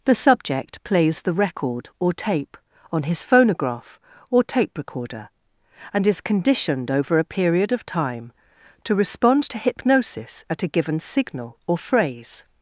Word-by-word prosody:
The 260 -1 +6
subject 220 - +2
plays 160 -5 +2
the 180 - 0
record 145 -11 -2
or 180 -1 +1
tape 165 -7 -3 0.3
on 160 -3 -2
his 170 +2 -1
phonograph 180 - +3 0.3
or 245 -1 +5
tape 240 - -1
recorder 120 -6 -9 0.6
and 205 0 +1
is 205 -3 +2
conditioned 185 - 0
over 140 +4 +1
a 160 +1 0
period 185 +4 +1
of 245 - -3
time 120 -8 -4 0.5
to 210 - +1
respond 235 - +4
to 225 - -6
hypnosis 250 - 0
at 160 - -4
a 185 - -1
given 160 0 -1
signal 130 - -4
or 175 0 0
phrase. 135 - -1
170 Hz, 145 wpm, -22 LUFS, 135-220 Hz, 0.6 s, The